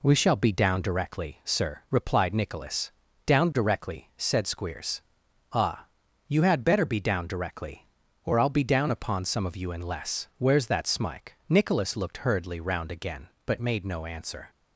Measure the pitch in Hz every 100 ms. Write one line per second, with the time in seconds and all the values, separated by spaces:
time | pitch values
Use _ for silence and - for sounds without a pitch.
0 | 139 143 196 120 120 95 98 92 90 90
1 | 87 - 78 - - - 85 71 _ 127
2 | - 120 92 107 104 80 73 - - _
3 | _ _ - 139 170 131 104 98 - 78
4 | _ - - 123 98 - 90 78 - -
5 | _ _ _ _ _ 120 92 - - _
6 | _ _ _ 147 185 156 117 214 147 107
7 | 101 92 87 92 87 - 78 - _ _
8 | _ _ - 117 135 143 127 131 147 117
9 | - 95 90 117 92 90 90 85 87 82
10 | - - - _ 131 143 120 92 - -
11 | 101 67 - _ _ 175 - 147 95 -
12 | 90 - 131 101 90 85 82 87 82 82
13 | 90 73 - _ - 113 120 110 95 85
14 | 82 82 - 67 - _ _